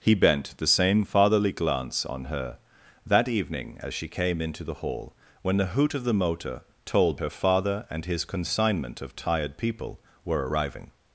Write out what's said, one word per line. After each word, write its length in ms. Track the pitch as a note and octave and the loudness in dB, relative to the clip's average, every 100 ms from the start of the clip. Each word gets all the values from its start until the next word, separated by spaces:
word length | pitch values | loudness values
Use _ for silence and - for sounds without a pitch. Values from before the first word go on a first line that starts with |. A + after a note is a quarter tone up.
He 120 | - | 6
bent 420 | G#2 F2+ D2 - - | 6 6 4 -4 -4
the 80 | |
same 400 | D#2 - F#2 G#2 | 0 2 4 2
fatherly 460 | G2+ G2+ G2+ G#2 G#2 | 2 4 6 4 2
glance 560 | - E2 C2+ B1+ - - | 0 0 0 -4 -6 -6
on 180 | C2 | -8
her 320 | C2 D2+ B1+ - _ _ - _ | -6 -6 -6 -10 _ _ -20 _
that 220 | - G2+ B2 | 2 2 2
evening 500 | A2+ D2 D2+ A1+ A1+ | -2 -2 -6 -8 -10
as 120 | C2+ | -10
she 140 | - F2+ | -8 -8
came 340 | - F2+ E2+ | -2 -2 0
into 220 | D#2+ D#2 | -4 -4
the 120 | D#2+ | -8
hall 380 | D2+ D2 A#1+ A#1 _ _ _ | -6 -4 -6 -10 _ _ _
when 140 | F#2 G2 | 0 2
the 100 | F#2 | 2
hoot 260 | G#2+ D3 | 0 0
of 100 | C#3+ | 0
the 100 | B2 | 0
motor 480 | G#2 F2+ E2 C2 B1+ - _ | 2 2 0 -6 -8 -12 _
told 340 | - G#2 F2 D2+ | 0 4 4 2
her 120 | D2+ | -4
father 560 | - F#2 F#2 G2 G2+ - | 0 2 2 2 -4 -4
and 140 | D#2+ | -6
his 200 | F2 E2+ | -4 -4
consignment 760 | - F#2 E2+ - A2 F#2+ B1 - | -4 -6 -4 0 0 0 -4 -8
of 160 | C#2 - | -12 -6
Tired 400 | - E2 D2 - | -2 0 -2 -2
People 440 | A#2 A2+ A1+ G#1 _ _ | -4 -4 -8 -10 _ _
were 240 | F2 D#2 C2+ | -2 -2 0
arriving. 440 | D2+ D2 G#1 G1+ _ _ | 0 -2 -6 -16 _ _